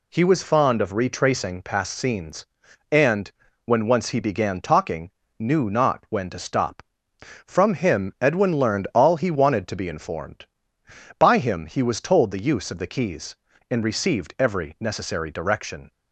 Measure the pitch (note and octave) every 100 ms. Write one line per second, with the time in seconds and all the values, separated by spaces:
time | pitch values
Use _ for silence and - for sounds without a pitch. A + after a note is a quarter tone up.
0 | _ - F3+ F3+ - D#3 C#3+ A2+ G2 G2+
1 | B2+ - C3+ B2+ F#2+ F2+ - G2+ F#2+ -
2 | C3+ G#2+ D#2+ - - _ _ _ _ D3+
3 | C#3 G#2 F#2+ _ _ _ - A#2 G#2+ A#2+
4 | - B2+ G#2+ F#2 G#2 F#2 - E3 F#3+ E2
5 | E2+ _ _ _ A2+ D#3+ G#2+ A2 B2+ D#2+
6 | _ G#2 F#2 F2 - A2+ E2+ - _ _
7 | _ _ - - _ - G#3 E3 F3 A2+
8 | F#2+ _ C3 E3+ G3 D3+ B2 G2+ F#2+ A2+
9 | D3 F3 F3+ C#3 C#3 A#2 F2+ F#2+ F2+ D#2
10 | - D#2+ D2 D2+ - _ _ _ _ -
11 | - - E3+ A#3 B2 F2 D#2+ C3+ A#2+ A2
12 | - F#3 A2 G2 A#2 A#2 - F2 F#2 -
13 | A2 D#2 - - _ _ _ A#2 A2 G#2
14 | G3+ A#2+ D#2+ - C3 G2 D2+ - A2 -
15 | F#2+ F#2 D#2+ F2 E2+ - - E2 C#2+ _
16 | _